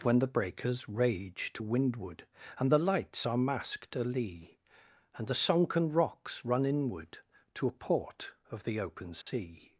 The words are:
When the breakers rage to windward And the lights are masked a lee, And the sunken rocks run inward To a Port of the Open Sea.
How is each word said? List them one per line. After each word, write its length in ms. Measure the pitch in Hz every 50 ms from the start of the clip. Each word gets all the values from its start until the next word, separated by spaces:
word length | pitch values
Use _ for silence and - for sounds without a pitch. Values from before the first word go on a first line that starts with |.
| -
When 140 | 120 120
the 100 | 123 131
breakers 600 | 127 - 120 101 92 - - - 123 123 127 - -
rage 640 | 104 113 123 123 107 90 98 95 90 - - - _
to 100 | -
windward 640 | 113 107 117 127 135 131 117 120 95 90 80 - - _ _ - - - - -
And 120 | 127 131
the 80 | 151 151
lights 480 | 165 190 196 160 101 - - - -
are 120 | 120 117
masked 580 | 123 127 135 - 117 - - - - - _ -
a 100 | 135 120
lee, 540 | 123 123 131 117 98 87 85 82 - - _ _ _ _ - - _ _ _ _ _ _
And 120 | - 113
the 80 | 131 127
sunken 560 | - - - 170 170 180 170 - 170 170 156
rocks 540 | 147 165 165 - - _ _ - - - -
run 220 | 117 123 131 135
inward 520 | 135 143 147 143 123 95 82 80 - - - _ _ _ - _ _ _
To 140 | - 139 120
a 40 |
Port 600 | - _ - - 127 104 78 - - - - - - _ _ _
of 140 | 123 107 -
the 140 | 120 107 107
Open 360 | 98 87 - - 98 87 85
Sea. 580 | - - - - 120 95 85 85 85 - - _